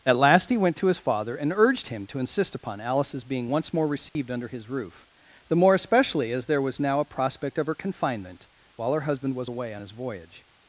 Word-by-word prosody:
At 125 Hz, -2 st, +6 dB
last 140 Hz, +7 st, +7 dB
he 250 Hz, -, +3 dB
went 180 Hz, -6 st, +3 dB
to 190 Hz, -, +1 dB
his 185 Hz, -2 st, +4 dB
father 105 Hz, +3 st, -2 dB
and 150 Hz, +3 st, -2 dB
urged 230 Hz, +5 st, +4 dB
him 105 Hz, -4 st, -9 dB
to 135 Hz, -, -7 dB
insist 175 Hz, +9 st, 0 dB
upon 105 Hz, -1 st, -9 dB
Alice's 135 Hz, +2 st, -2 dB
being 125 Hz, -1 st, -5 dB
once 155 Hz, +4 st, -1 dB
more 160 Hz, -2 st, +2 dB
received 145 Hz, -2 st, -4 dB
under 120 Hz, -1 st, -5 dB
his 120 Hz, -2 st, -12 dB
roof; 135 Hz, -2 st, -8 dB, 0.4 s
the 165 Hz, +1 st, +3 dB
more 190 Hz, +1 st, +8 dB
especially 185 Hz, -, +3 dB
as 125 Hz, -1 st, -3 dB
there 145 Hz, -2 st, +2 dB
was 135 Hz, 0 st, -3 dB
now 140 Hz, 0 st, +2 dB
a 150 Hz, -, -9 dB
prospect 135 Hz, +2 st, -2 dB
of 155 Hz, -, +1 dB
her 160 Hz, -, -1 dB
confinement 115 Hz, -, -5 dB, 0.3 s
while -, -, -1 dB
her 155 Hz, -, 0 dB
husband 135 Hz, -2 st, -3 dB
was 125 Hz, -1 st, -6 dB
away 120 Hz, -2 st, -7 dB
on 105 Hz, -, -12 dB
his 100 Hz, 0 st, -14 dB
voyage. 105 Hz, -9 st, -11 dB
135 Hz, 230 wpm, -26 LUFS, 120-155 Hz, 0.4 s, more